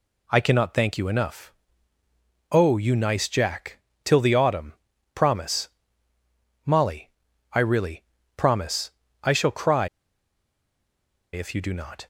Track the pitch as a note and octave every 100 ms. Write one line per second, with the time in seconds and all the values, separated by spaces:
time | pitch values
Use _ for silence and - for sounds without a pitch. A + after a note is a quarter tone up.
0 | _ _ _ B2 - B2 G#2+ - A2+ -
1 | F#2+ A2+ G2 - - _ _ _ _ _
2 | _ _ _ _ _ - E3+ A2 G#2+ A#2+
3 | G#2+ G#2+ - - G#2+ E2+ - - _ _
4 | - D3 B2 A#2+ C3+ F#2 D2+ - _ _
5 | _ - D3 G#2 D#2+ - - _ _ _
6 | _ _ _ _ _ _ - D#3 B2 D#2
7 | - _ _ _ _ A#2 A#2 A#2 F2+ D#2
8 | _ _ _ - C#3+ A2 E2 - - _
9 | _ _ - C#3+ D3+ - - C#3+ F#2 _
10 | _ _ _ _ _ _ _ _ _ _
11 | _ _ _ F2 F2 G2+ F#2+ F2+ D2+ -